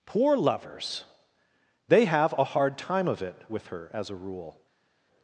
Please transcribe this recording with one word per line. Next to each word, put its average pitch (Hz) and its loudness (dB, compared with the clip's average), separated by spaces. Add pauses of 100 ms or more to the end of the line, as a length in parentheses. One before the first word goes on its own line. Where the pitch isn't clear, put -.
Poor 277 4
lovers! - -4 (800)
they 214 8
have 160 2
a 135 4
hard 139 0
time 185 -2
of 107 -4
it 90 -8 (140)
with 107 -6
her 85 -10
as 104 -8
a 101 -8
rule. 90 -12 (640)